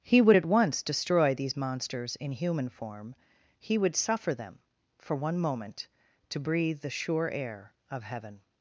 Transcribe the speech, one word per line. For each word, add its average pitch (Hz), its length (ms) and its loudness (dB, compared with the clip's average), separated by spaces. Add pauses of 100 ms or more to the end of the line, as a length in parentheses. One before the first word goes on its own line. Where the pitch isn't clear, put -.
He 247 180 6
would 214 160 10
at 175 100 6
once 185 380 2
destroy 151 520 2
these 135 220 -4
monsters 131 600 -6
in 143 160 -6
human 147 360 -2
form; 107 460 -12 (440)
he - 180 -2
would 190 180 2
suffer 214 400 -2
them, 107 240 -12 (400)
for - 180 -4
one 160 220 -2
moment, 127 500 -4 (400)
to 165 100 -6
breathe 160 420 -2
the 147 80 -6
sure 160 420 -2
air 110 420 -8 (180)
of 131 120 -8
heaven." 104 380 -10 (200)